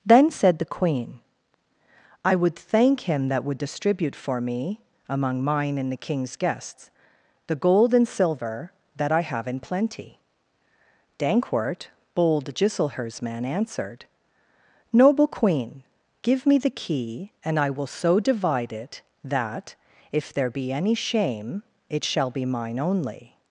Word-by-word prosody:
Then 245 +9 +9
said 185 - +4
the 165 - -5
queen, 135 -9 -1 1.1
"I 190 0 +5
would 175 -2 +2
thank 250 +9 +3
him 145 -6 -1
that 130 -2 0
would 140 -1 -4
distribute 160 +2 -2
for 130 -3 -4
me, 125 - -4 0.3
among 130 -1 -1
mine 145 0 0
and 130 -1 -2
the 130 - -8
king's 130 -5 -4
guests, - - -4 0.6
the 160 - -2
gold 195 - +5
and 240 -1 +6
silver 155 - -2 0.2
that 145 0 -1
I 160 +1 +4
have 120 -8 -5
in 125 +1 -4
plenty." 195 +11 -5 1.0
Dankwart, 240 +3 0 0.3
bold 155 -5 +2
Giselher's 140 - -1
man, 115 0 -5
answered, 210 - -4 0.9
"Noble 275 +5 +8
Queen, 140 - -1 0.4
give 260 +3 +1
me 280 0 +8
the 275 0 -1
key, 135 - -5
and 160 -1 +1
I 145 -1 +2
will 140 0 -4
so 175 +8 +2
divide 190 - 0
it 110 +5 -11 0.2
that, 130 -6 -4 0.4
if 150 0 -3
there 135 -3 0
be 130 +1 -5
any 185 +12 +1
shame, 195 - -2 0.3
it 150 -1 -3
shall 130 - +1
be 130 0 -4
mine 120 -1 -3
only." 170 -2 -3
150 Hz, 145 wpm, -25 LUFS, 130-200 Hz, 1.1 s, Then